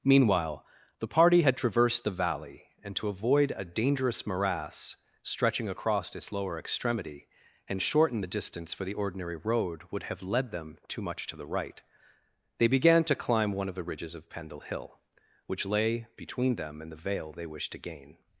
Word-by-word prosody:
Meanwhile 100 - +5 0.3
the - - -3
party 175 +2 +7
had 135 -6 +5
traversed 120 0 +3
the 105 - +1
valley, 80 -6 -4
and 100 -1 -8
to 105 - 0
avoid 125 +9 +3
a 95 - -5
dangerous 125 +7 0
morass 100 -1 -2 0.2
stretching - - +1
across - - -1
its - - -6
lower 95 -4 -3
extremity, 90 -8 -2 0.4
and 95 -1 -2
shorten 150 -7 +4
the 95 - -4
distance 85 -4 -3
for 95 - -6
the 95 +2 -4
ordinary 95 -4 -4
road 90 -2 -1
would - - -4
have 95 - -6
led 125 +6 0
them 80 -5 -8
too - - -3
much - - -5
to - - -5
the - - -10
right - - -4 0.8
they 115 - +6
began 165 +6 +7
to 145 -2 +5
climb 110 -5 +1
one 95 0 -2
of 90 - -6
the 90 - -5
ridges 85 -1 -6
of 85 0 -13
Pendle 80 -3 -10
Hill, - - -8 0.5
which - - -2
lay 110 +3 +1
between 125 0 -1
them 75 -4 -7
and 80 0 -10
the 80 0 -14
vale 95 -6 -3
they 85 - -8
wished 75 -2 -5
to - - -7
gain. 75 -2 -11
100 Hz, 185 wpm, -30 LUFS, 85-120 Hz, 0.8 s, party